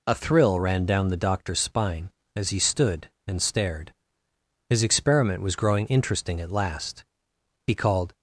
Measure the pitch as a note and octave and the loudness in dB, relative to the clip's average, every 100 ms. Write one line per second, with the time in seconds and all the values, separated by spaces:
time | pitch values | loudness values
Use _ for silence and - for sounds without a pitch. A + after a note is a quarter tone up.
0 | - A2+ - E3 B2 F2+ F#2 F#2 F2+ G2 | -2 -4 2 4 4 4 2 0 2 2
1 | F#2+ F2+ F#2+ F#2 - F#2 - A#2+ G2+ E2 | 0 0 0 -2 -4 -4 -2 -2 -2 -4
2 | F2+ _ _ G#2 G2 G2 - - B2+ E2 | -10 _ _ -6 -4 -2 -2 2 0 0
3 | - _ - F#2 - - F#2+ D#2+ D#2+ _ | -10 _ -8 -4 -2 -2 -2 -4 -12 _
4 | _ _ _ _ _ _ _ A#2 A2 - | _ _ _ _ _ _ _ 0 2 0
5 | - D3 A2+ F#2 G2 F2+ G#2+ G#2 G#2 C3 | 2 4 2 0 -4 0 2 2 2 0
6 | - G2+ - E2+ E2+ G2+ F#2+ D#2 - - | 2 -4 -4 -6 -4 -2 -2 -4 -10 -12
7 | _ _ _ _ _ _ - A2 G#2+ F#2+ | _ _ _ _ _ _ -4 0 2 0
8 | F2+ _ | -2 _